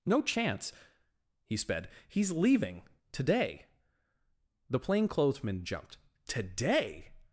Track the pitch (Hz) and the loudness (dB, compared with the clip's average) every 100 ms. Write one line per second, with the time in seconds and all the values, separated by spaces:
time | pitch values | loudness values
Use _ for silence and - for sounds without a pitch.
0 | - 247 - 233 220 101 - - - _ | 4 2 2 0 -2 -2 -6 -12 -20 _
1 | _ _ _ _ _ 107 - 82 90 - | _ _ _ _ _ -4 -2 -4 -6 -18
2 | - 196 196 160 214 262 98 87 - _ | -4 -2 0 2 4 4 2 -8 -18 _
3 | _ - 139 233 101 76 - _ _ _ | _ -2 2 2 0 -6 -18 _ _ _
4 | _ _ _ _ _ _ _ 127 - - | _ _ _ _ _ _ _ -4 2 2
5 | 113 - 143 135 107 95 90 98 - - | 2 4 2 2 -4 -4 -4 -8 -8 -20
6 | _ _ - 127 95 90 135 294 117 78 | _ _ -8 -6 -6 -2 0 0 0 -10
7 | - - - | -16 -20 -20